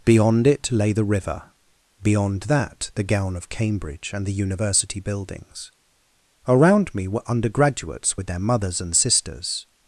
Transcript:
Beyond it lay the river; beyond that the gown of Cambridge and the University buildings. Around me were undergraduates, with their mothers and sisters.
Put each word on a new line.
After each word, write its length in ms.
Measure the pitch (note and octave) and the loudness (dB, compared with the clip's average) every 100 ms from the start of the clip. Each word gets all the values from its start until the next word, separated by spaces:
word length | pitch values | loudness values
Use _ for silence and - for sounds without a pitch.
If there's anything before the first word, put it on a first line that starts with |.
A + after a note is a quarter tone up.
Beyond 420 | - A2 G#2+ A2+ B2+ | 6 6 6 4 4
it 240 | C#3+ - | 2 0
lay 220 | A#2 G#2+ | 0 2
the 100 | G#2 | 2
river; 480 | G#2 G2+ F2 C#2 - _ _ _ _ _ | 0 -2 -2 -8 -10 _ _ _ _ _
beyond 420 | G2+ G#2 G2+ G2 | 0 2 0 -2
that 480 | G2+ C#3+ A2 - - | 0 0 0 -8 -8
the 80 | - | -6
gown 320 | G2 G#2 F#2+ | -2 -2 -2
of 140 | F2+ - | -6 -8
Cambridge 640 | - A2 G2+ E2 E2+ - | -4 -2 -2 -6 -10 -10
and 120 | G2+ | -6
the 80 | G2 | -4
University 680 | G2 G2 F#2+ G#2+ F#2+ - G2+ | -2 -2 0 0 0 0 -6
buildings. 720 | G#2 G2+ F#2 - - - - _ _ _ _ _ _ _ - | -6 -6 -8 -14 -16 -18 -18 _ _ _ _ _ _ _ 2
Around 480 | B2+ E3 G#3 F#3+ | 6 6 6 2
me 120 | G2+ F#2 | -4 -4
were 160 | G#2+ - | -6 -2
undergraduates, 920 | A#2+ A2 C3+ C#3+ - D#2+ B1 - | -2 0 2 0 0 -10 -6 -6
with 120 | - F#2 | -4 -6
their 120 | F2+ | -4
mothers 420 | G#2 A#2+ F#2+ F2 | 0 0 -2 -4
and 140 | F2 | -2
sisters. 720 | E2 E2+ - - C2+ - - - _ | 0 2 0 -2 -10 -8 -8 -10 _